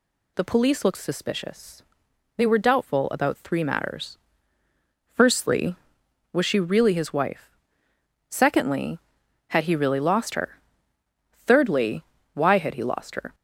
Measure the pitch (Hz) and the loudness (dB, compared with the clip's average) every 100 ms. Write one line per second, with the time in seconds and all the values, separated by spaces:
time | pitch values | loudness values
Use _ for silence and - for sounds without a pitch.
0 | _ _ _ - 180 233 254 285 196 - | _ _ _ -8 0 2 2 2 0 -2
1 | - 139 - - - - - - _ _ | -8 -8 -8 -8 -10 -16 -20 -20 _ _
2 | _ _ _ - 226 226 247 269 - 139 | _ _ _ -2 2 4 4 0 0 -2
3 | 135 - 143 - - 170 151 - - - | -2 -2 -4 -4 -6 -4 -2 -4 -4 -10
4 | - - _ _ _ _ _ _ _ _ | -14 -18 _ _ _ _ _ _ _ _
5 | _ - 247 - - - - 180 _ _ | _ 4 4 4 -2 -2 -2 -8 _ _
6 | _ _ _ 170 180 208 170 208 233 170 | _ _ _ -4 0 -2 0 2 2 0
7 | 151 143 131 - _ _ _ _ _ _ | -2 -2 -4 -6 _ _ _ _ _ _
8 | _ _ _ - 269 - - 135 135 165 | _ _ _ 2 2 2 0 -4 -6 -10
9 | _ _ _ _ _ 170 156 160 139 139 | _ _ _ _ _ -2 0 0 0 0
10 | 151 208 - - - - _ _ _ _ | 0 0 -2 -8 -8 -12 _ _ _ _
11 | _ _ _ _ - 262 247 139 110 160 | _ _ _ _ 4 4 4 0 0 -4
12 | _ _ _ - 165 202 156 127 117 - | _ _ _ 0 2 4 0 -6 -6 -6
13 | - - - _ | -8 -12 -12 _